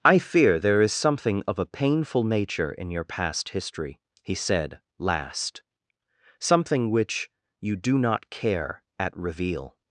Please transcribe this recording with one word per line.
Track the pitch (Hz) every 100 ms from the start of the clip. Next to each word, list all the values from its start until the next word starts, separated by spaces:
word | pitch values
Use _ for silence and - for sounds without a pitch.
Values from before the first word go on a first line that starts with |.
"I | 143 180
fear | - 175 123 82
there | 101 104
is | 107
something | - 156 147 117 101 -
of | 101
a |
painful | 90 - 139 156 151 131
nature | 113 110 101 - 78
in | - 90
your | 87
past | 82 - 85 76 -
history," | 98 - - 76 - _ _
he | -
said, | 95 - 92 73 73 _ _
last; | 92 82 69 - - - _ _ _ _ _ _ _ _
"something | - 170 170 139 113
which | 113 110 - - _ _ _
you | 104
do | 101 123 135
not | 120 110 -
care | - 113 92 73 - _ -
at | 92
reveal." | - 87 80 90 78 65 _ _